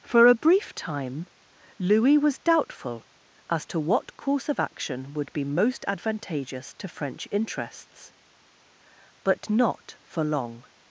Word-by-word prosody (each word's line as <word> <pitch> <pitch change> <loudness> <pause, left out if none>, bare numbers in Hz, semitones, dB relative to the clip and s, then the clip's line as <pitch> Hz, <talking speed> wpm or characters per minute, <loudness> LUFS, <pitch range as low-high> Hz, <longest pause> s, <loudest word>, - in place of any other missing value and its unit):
For 235 0 +7
a 245 - +9
brief 340 - +3
time 145 +1 -5 0.5
Louis 220 +10 +5
was 295 -2 +2
doubtful 135 - 0 0.4
as 165 -2 -1
to 165 - -2
what 175 +11 0
course 280 +1 -1
of 290 - 0
action 130 +1 -4
would 145 -2 -4
be 145 - -2
most 205 - 0
advantageous 165 - -4
to 195 - -8
French 145 -5 -7
interests, 210 +2 -5 1.1
but - - 0
not 220 +1 +1
for 160 - -4
long. 125 -6 -3
180 Hz, 130 wpm, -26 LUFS, -, 1.1 s, a